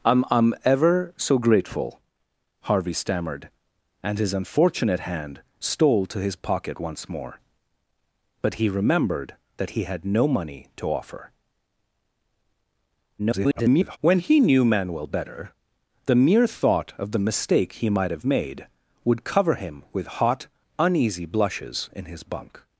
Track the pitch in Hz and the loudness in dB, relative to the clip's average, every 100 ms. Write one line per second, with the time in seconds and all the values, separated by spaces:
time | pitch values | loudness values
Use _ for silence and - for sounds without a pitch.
0 | 113 127 127 123 117 - 127 135 165 180 | 4 2 2 2 2 2 0 2 2 2
1 | 175 - - 135 117 107 - 82 62 - | -4 -10 0 2 4 4 2 -8 -8 -10
2 | _ _ _ _ _ _ - 101 87 82 | _ _ _ _ _ _ -2 -2 0 -6
3 | - 92 82 71 - _ _ _ _ _ | -4 -4 -6 -8 -14 _ _ _ _ _
4 | 104 104 101 95 98 - 175 - 113 90 | -6 -2 -2 -2 -2 2 2 2 0 0
5 | 87 85 76 71 _ _ - - 151 110 | -4 -8 -8 -14 _ _ -10 2 4 4
6 | 95 104 98 90 - 92 - 73 82 78 | 0 -4 -4 -4 -4 -4 -4 -8 -8 -10
7 | - 82 64 - _ _ _ _ _ _ | -10 -10 -10 -16 _ _ _ _ _ _
8 | _ _ _ _ 110 - 110 95 107 175 | _ _ _ _ -6 0 0 2 2 2
9 | 110 76 69 - _ - 95 117 92 90 | 0 -2 -6 -16 _ -8 -6 -4 -4 -6
10 | 92 107 147 117 80 69 - - 85 73 | 0 2 2 0 -2 -10 -18 -8 -4 -4
11 | - - - _ _ _ _ _ _ _ | -6 -18 -18 _ _ _ _ _ _ _
12 | _ _ _ _ _ _ _ _ _ _ | _ _ _ _ _ _ _ _ _ _
13 | _ - 104 98 98 - 117 143 190 - | _ -4 -2 0 0 2 2 2 2 0
14 | 156 185 - 302 208 131 120 104 92 80 | 2 2 4 4 6 4 4 2 -2 -6
15 | 73 87 - 67 98 _ _ _ _ _ | -4 -6 -6 -12 -14 _ _ _ _ _
16 | - 123 139 214 247 - 127 90 - - | 2 4 6 4 2 2 2 2 -2 -10
17 | 107 107 101 - - 160 92 - 113 101 | -4 -2 -2 -4 0 0 0 -2 0 0
18 | 92 80 127 135 69 65 - _ _ _ | 0 -2 -2 -2 -2 -10 -16 _ _ _
19 | 120 117 - - 180 123 90 73 - 98 | 0 0 2 2 2 -2 -6 -10 -8 -6
20 | 87 - 113 131 - _ _ - 175 175 | -6 0 0 0 -8 _ _ -2 0 2
21 | 117 90 82 107 101 - 60 - - - | 0 -2 -4 0 0 -2 -10 -10 -10 -12
22 | 80 82 - 78 65 - _ | -12 -14 -10 -12 -12 -20 _